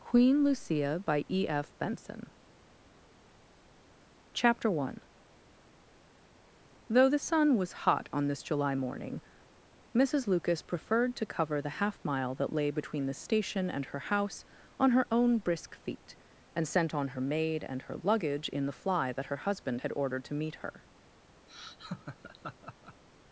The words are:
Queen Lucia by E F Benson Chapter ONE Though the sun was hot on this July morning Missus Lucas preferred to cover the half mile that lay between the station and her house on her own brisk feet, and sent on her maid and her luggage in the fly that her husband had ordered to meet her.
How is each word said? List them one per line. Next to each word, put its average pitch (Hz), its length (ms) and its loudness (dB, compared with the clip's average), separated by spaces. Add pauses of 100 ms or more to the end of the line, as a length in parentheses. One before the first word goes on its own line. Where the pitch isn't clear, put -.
Queen 262 420 6
Lucia 160 600 0
by 147 240 2
E 190 180 2
F 147 300 -4
Benson - 540 -6 (2000)
Chapter 233 380 2
ONE 143 300 -2 (1900)
Though 262 220 6
the 285 80 2
sun 302 380 4
was - 260 -2
hot - 280 2
on 143 160 0
this 143 140 -2
July 143 320 0
morning 135 480 -4 (720)
Missus 262 340 2
Lucas 175 360 0
preferred 233 540 -2
to 214 100 -4
cover 151 340 -2
the 143 160 -6
half 202 260 -2
mile 135 320 0
that - 180 -2
lay 147 180 0
between 147 340 -4
the 135 80 -2
station 196 560 -2
and 139 180 -4
her 143 120 -8
house 202 460 -4 (340)
on 262 120 6
her 247 200 4
own 240 260 4
brisk - 380 -2
feet, - 400 -12 (400)
and 165 120 0
sent 165 280 0
on 139 140 0
her 127 120 -6
maid 156 420 -2
and 131 200 -8
her - 160 -10
luggage 165 500 0
in 139 180 -2
the 139 120 -6
fly 160 340 0
that 135 140 -6
her 139 120 -4
husband 135 440 -4
had 143 160 -4
ordered 131 300 -2
to 147 100 -6
meet 156 200 -4
her. - 300 -12 (2500)